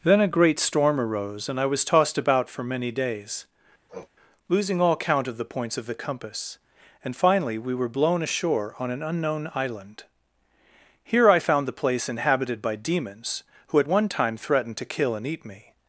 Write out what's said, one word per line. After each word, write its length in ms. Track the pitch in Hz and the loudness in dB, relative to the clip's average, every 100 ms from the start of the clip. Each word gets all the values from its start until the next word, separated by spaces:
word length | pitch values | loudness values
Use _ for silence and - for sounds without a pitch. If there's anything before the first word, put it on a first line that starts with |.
Then 180 | 165 208 | 6 4
a 60 | 202 | 4
great 320 | 170 170 156 | 4 4 4
storm 400 | - 156 147 147 | -2 2 2 2
arose 480 | 113 107 101 104 123 | -2 -2 -4 -6 -8
and 120 | 131 | -2
I 80 | 135 | -2
was 180 | 139 | -2
tossed 320 | - 165 147 - | 2 4 4 0
about 320 | 139 131 120 | 2 2 0
for 140 | - | -8
many 280 | 123 127 120 | -6 -4 -4
days, 540 | 117 131 107 101 - - _ _ _ _ 95 - _ _ _ _ | -4 -4 -6 -10 -14 -14 _ _ _ _ -16 -16 _ _ _ _
losing 340 | 185 196 180 | 0 0 2
all 140 | 175 156 | 2 2
count 320 | - 143 127 | 2 0 0
of 100 | 113 | -6
the 60 | |
points 340 | 113 135 117 131 | -6 -6 -6 -6
of 80 | 113 | -8
the 80 | |
compass, 640 | 117 - 127 107 - - - _ _ - _ | -8 -6 -8 -10 -12 -12 -16 _ _ -20 _
and 120 | 131 123 | -10 2
finally 440 | 180 196 139 110 | 4 4 0 -4
we 160 | 127 127 | -4 -2
were 120 | 123 | -2
blown 360 | 131 156 175 | 0 0 0
ashore 500 | 156 - 170 131 104 - | -2 -2 0 0 -2 -6
on 100 | 123 | -6
an 140 | 127 | -4
unknown 460 | 156 170 156 156 151 | -4 -4 -2 -4 -6
island. 500 | 135 131 107 98 107 - _ _ _ _ _ _ _ _ _ | -6 -6 -6 -14 -20 -20 _ _ _ _ _ _ _ _ _
Here 260 | - 233 226 | -2 6 8
I 80 | 175 | 6
found 300 | - 143 135 | 4 2 0
the 40 | |
place 360 | - 135 123 - | -2 0 0 -2
inhabited 520 | 117 139 131 127 113 | -2 2 2 0 -4
by 140 | 110 | -4
demons 680 | 110 113 175 110 104 - - _ _ _ | -4 -2 -2 -4 -10 -10 -10 _ _ _
who 100 | 151 | 0
at 100 | 143 | 4
one 220 | 190 214 | 2 2
time 300 | - 120 113 | 0 -2 -2
threatened 400 | - 139 117 110 | 0 0 0 -10
to 80 | 127 | -8
kill 280 | - 135 | -2 -2
and 140 | 110 123 | -2 -6
eat 180 | 160 117 | -10 -12
me. 280 | 98 - _ | -18 -20 _